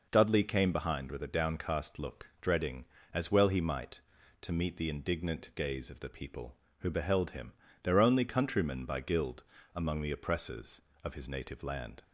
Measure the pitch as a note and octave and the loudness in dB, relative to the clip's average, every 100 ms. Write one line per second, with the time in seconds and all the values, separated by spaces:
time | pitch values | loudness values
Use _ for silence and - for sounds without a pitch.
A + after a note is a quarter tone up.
0 | _ G#2+ G#2+ G#2+ G#2 G2+ F#2+ D#2 E2+ C#2+ | _ 6 8 6 4 4 4 2 0 -2
1 | C2+ C#2 C#2 E2 D#2+ D#2+ - D#2 - - | -4 -8 -4 0 0 -2 -2 -2 -4 -6
2 | C#2+ - - _ - E2+ D2+ C2 - - | -8 -8 -20 _ 0 0 0 -8 -16 -20
3 | - E2+ E2+ G2+ G2+ F#2+ E2 C2+ A#1+ - | -6 -2 4 6 6 4 0 -2 -6 -16
4 | _ _ - _ - E2+ F2 - E2 D2 | _ _ -20 _ -4 0 0 -2 -4 -2
5 | C#2+ E2+ E2+ D#2+ - - D2 C2+ C2 - | -2 -2 -2 -4 -8 -4 -4 -4 -6 -10
6 | C2 - C2+ - A#1+ - _ _ F#2 E2 | -12 -10 -10 -10 -12 -16 _ _ -4 -2
7 | D#2+ F#2+ F2 - A#1 - - _ - F#2 | 2 0 0 -6 -12 -18 -20 _ 2 6
8 | A#2+ B2+ A#2 C3 C#3 - D2+ C2 B1+ C2+ | 6 4 2 0 0 0 0 -2 -4 -4
9 | B1+ E2 C2+ B1 _ - - F2 D#2+ D2+ | 0 0 0 -6 _ -20 -14 -4 -2 -2
10 | D2+ C#2+ - E2+ - A1+ - - _ _ | -2 -4 -2 -2 -2 -8 -10 -14 _ _
11 | - - C2+ C2+ C2 C2 C#2 C#2 A#1+ B1 | -10 -8 -8 -8 -8 -8 -6 -6 -8 -14
12 | _ | _